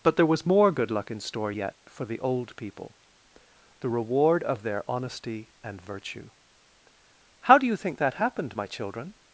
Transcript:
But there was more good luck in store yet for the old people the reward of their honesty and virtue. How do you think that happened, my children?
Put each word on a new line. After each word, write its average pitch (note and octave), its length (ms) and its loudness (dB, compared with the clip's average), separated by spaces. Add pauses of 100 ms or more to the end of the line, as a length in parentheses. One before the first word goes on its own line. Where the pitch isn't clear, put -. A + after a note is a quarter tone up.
But D#3+ 120 4
there E3+ 100 6
was D#3 200 2
more G3 260 6
good B2+ 180 -2
luck G#2+ 220 -4
in A2 80 -8
store G#2+ 320 -6
yet G#2 260 -6 (140)
for - 160 -10
the A2+ 160 -8
old B2+ 340 -4
people - 380 -12 (880)
the B2+ 80 -2
reward B2+ 540 2
of A2 220 -4
their G#2 260 -4
honesty B2 600 -8 (140)
and G#2 160 -10
virtue. G2 520 -12 (1080)
How C#4 180 8
do C#4 80 0
you A3 80 2
think F3 240 -6
that C#3 160 2
happened, F3 420 -4
my G#2 120 -4
children? A2+ 480 -8 (180)